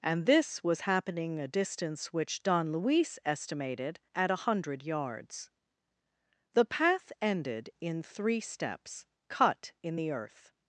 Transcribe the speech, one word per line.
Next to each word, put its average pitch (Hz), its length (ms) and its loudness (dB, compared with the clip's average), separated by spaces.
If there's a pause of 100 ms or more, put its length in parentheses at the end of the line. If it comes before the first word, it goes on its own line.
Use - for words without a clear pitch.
And 165 220 2
this 294 380 4
was 170 180 2
happening 170 580 0
a 139 80 -4
distance 165 640 -4
which - 320 -2
Don 170 280 4
Luis 262 540 0
estimated 143 760 -4 (160)
at 185 160 2
a 185 40 2
hundred 170 500 -2
yards. 135 680 -6 (1000)
The 233 120 6
path 339 460 2 (100)
ended 143 480 -2 (120)
in 165 220 -4
three 220 380 -2
steps - 640 -8 (240)
cut - 440 2 (100)
in 165 140 -4
the 160 160 -2
earth. 113 400 -8 (180)